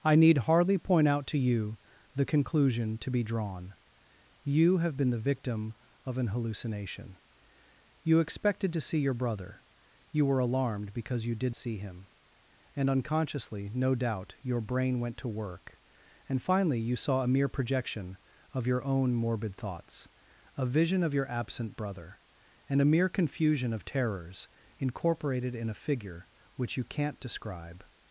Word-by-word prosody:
I 155 -1 +6
need 160 -1 +9
hardly 175 +7 +5
point 165 -3 +5
out 145 -1 +2
to 150 - 0
you 115 -5 +1 0.4
the 140 0 +2
conclusion 135 -7 +2
to 120 +3 -5
be 125 -1 +1
drawn; 100 -4 -5 0.7
you 160 +6 +5
have 165 -5 0
been 135 -3 +3
the 120 - -1
victim 115 -3 -2 0.3
of 130 -1 -4
an 125 -2 +1
hallucination. 105 -4 -5 0.8
You 160 0 +5
expected 190 +3 +1
to 165 - -1
see 160 - -1
your 140 -3 +2
brother, 110 -5 -4 0.5
you 150 -1 +3
were 135 -1 +3
alarmed 120 -5 0
because 120 0 -3
you 120 - -1
did 125 +2 -1
see 115 -5 -5
him, 95 -2 -11 0.7
and 135 -1 +2
unconsciously, 135 -8 -1
no 130 +1 +2
doubt, 105 -6 -3
your 125 -2 -1
brain 125 +2 0
went 120 -1 -4
to 125 - -6
work, 105 -5 -8 0.5
and 130 -2 -1
finally 185 -9 +3
you 120 +2 -1
saw 130 +2 +1
a 125 +1 +2
mere 140 +1 +4
projection 120 -9 -3 0.4
of 125 -2 -2
your 125 0 +1
own 135 -2 +2
morbid 115 -3 -2
thoughts, - - -8 0.5
a 130 - 0
vision 165 +8 +3
of 155 -4 +1
your 135 -1 +1
absent 120 -2 -4
brother, 100 -6 -9 0.5
and 140 0 +4
a 145 +2 +6
mere 180 +4 +5
confusion 155 -8 +1
of 110 - -6
terrors 100 -9 -3 0.3
incorporated 130 -2 -1
in 115 -1 -4
a 105 - -8
figure 100 - -4 0.3
which 125 +1 -3
you 125 - 0
can't 150 +2 -3
describe. 90 -8 -7
125 Hz, 160 wpm, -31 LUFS, 110-145 Hz, 0.8 s, need